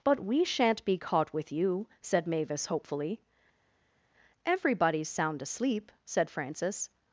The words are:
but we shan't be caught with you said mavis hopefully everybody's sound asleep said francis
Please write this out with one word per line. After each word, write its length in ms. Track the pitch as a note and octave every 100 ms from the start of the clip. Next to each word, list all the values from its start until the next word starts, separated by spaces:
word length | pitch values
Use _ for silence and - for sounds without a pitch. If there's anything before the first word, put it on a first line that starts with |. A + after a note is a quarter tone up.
but 160 | - C#4
we 240 | G3 C#4
shan't 400 | F4 - A#3 A3
be 140 | - F#3
caught 380 | - E3+ D3+
with 180 | D#3 -
you 340 | D3+ F#3 F3+ A3+ _
said 260 | - F3+ E3
mavis 400 | D#3+ D#3 D3 -
hopefully 540 | D#3+ - C#3+ D3+ A3 _ _ _ _ _ _ _ _ _ _ _ _ -
everybody's 640 | F#4 D4+ G#3+ E3 D#3 D#3
sound 320 | - D#3 D3+
asleep 500 | C#3+ - B3+ G#3+ - _ -
said 240 | - D#3+
francis 600 | - C3+ D#3 F3 - - _ _